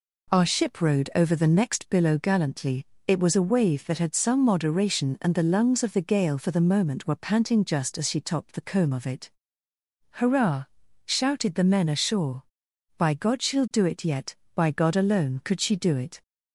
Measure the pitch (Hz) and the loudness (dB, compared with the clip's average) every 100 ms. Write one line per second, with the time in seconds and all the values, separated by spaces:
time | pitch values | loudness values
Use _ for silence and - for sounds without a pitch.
0 | _ _ - 185 175 - 320 - 160 143 | _ _ 0 2 2 0 -4 0 0 2
1 | 139 175 165 165 160 170 240 - - 185 | 0 0 2 2 4 4 2 -4 -2 0
2 | 165 151 196 190 143 - 139 131 - - | 2 0 0 0 0 -4 -4 -4 -8 -10
3 | - 190 180 196 180 247 214 143 - 165 | -2 2 2 2 0 2 2 -2 -4 -4
4 | 165 - - 269 254 180 156 165 202 - | -2 -2 0 2 2 2 0 0 0 0
5 | 135 135 175 175 165 190 240 254 226 202 | -4 -2 -2 0 2 2 2 0 -2 -4
6 | 165 202 175 139 - 165 175 202 165 131 | 0 0 0 -2 -2 2 2 2 0 -2
7 | - 147 - 214 220 226 190 147 131 - | -4 -6 -2 -2 2 0 0 -2 -4 -6
8 | 147 160 - 156 - - - 196 156 127 | -4 -4 -4 -6 -6 -12 -4 0 0 -2
9 | 131 127 - _ _ _ _ _ _ _ | -6 -10 -14 _ _ _ _ _ _ _
10 | _ - 247 269 214 135 139 - - - | _ -2 0 2 2 -2 -8 -20 -20 -20
11 | - - 262 285 214 175 185 196 160 147 | -8 -2 -2 0 -2 2 2 4 2 0
12 | - 214 147 131 _ _ _ _ _ _ | -2 -2 -2 -6 _ _ _ _ _ _
13 | 160 147 214 254 - 277 254 226 180 - | -2 0 -2 -2 -2 -2 0 0 0 0
14 | 170 135 - - _ - 165 143 165 185 | -4 -4 -6 -18 _ 0 0 2 2 2
15 | 196 208 139 131 - 185 - 196 190 135 | 2 2 0 -4 -4 -4 -2 0 0 0
16 | 127 - _ _ _ | -4 -14 _ _ _